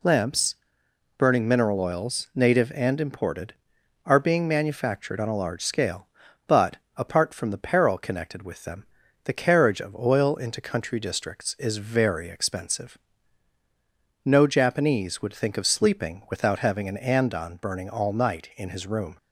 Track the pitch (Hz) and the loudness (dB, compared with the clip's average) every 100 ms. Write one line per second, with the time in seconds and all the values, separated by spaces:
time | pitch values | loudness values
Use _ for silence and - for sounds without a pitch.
0 | 180 143 113 - - - _ _ _ _ | 4 4 2 0 -2 -4 _ _ _ _
1 | _ _ 131 123 110 123 110 98 92 87 | _ _ 4 4 4 4 4 2 -2 -2
2 | 117 - - - 123 123 120 - 123 143 | -4 -6 -6 2 6 6 2 0 -2 0
3 | 147 - 92 87 95 - _ _ _ _ | -4 -2 -4 -4 -10 -16 _ _ _ _
4 | - 139 165 170 165 151 151 143 123 101 | 4 4 4 0 0 0 0 -2 -4 -4
5 | - - 107 107 87 87 - - 117 92 | -6 -6 -2 -2 -4 -4 -4 0 -2 -2
6 | _ _ - _ - 143 87 - _ - | _ _ -20 _ 2 4 4 -4 _ -8
7 | 123 160 160 - 113 101 - 180 143 95 | 0 2 0 -2 -6 -6 0 2 2 0
8 | - 92 85 92 95 - - 87 - _ | -4 -6 -8 -12 -14 -12 -12 -12 -16 _
9 | _ _ - - - 175 123 95 - 101 | _ _ -8 -2 4 6 4 2 -8 -4
10 | 123 135 143 - 120 - - 120 - 117 | 2 4 2 -2 -8 -10 -6 -6 -4 -6
11 | 95 - 78 - - - 123 107 101 113 | -6 -8 -8 -10 -12 -6 -6 -6 -2 2
12 | 110 82 85 87 - - 87 - - - | 2 0 -8 -6 -6 -6 -8 -8 -8 -18
13 | _ _ _ _ _ _ _ _ _ _ | _ _ _ _ _ _ _ _ _ _
14 | _ _ 139 143 147 143 127 - 147 123 | _ _ 4 6 6 4 2 2 0 0
15 | 92 - 104 - 113 104 95 - 107 98 | -4 -6 -8 -4 -4 -2 -2 2 2 2
16 | 82 92 - - 107 98 117 98 98 101 | -6 -8 -12 -2 0 2 0 -2 -6 -6
17 | 127 131 127 90 85 85 98 92 95 110 | 0 2 0 -2 -8 -8 -8 -6 -8 -4
18 | 101 107 123 82 - - 95 92 95 110 | -2 0 -2 -2 -14 -12 -10 -10 -6 -6
19 | 87 - _ | -6 -12 _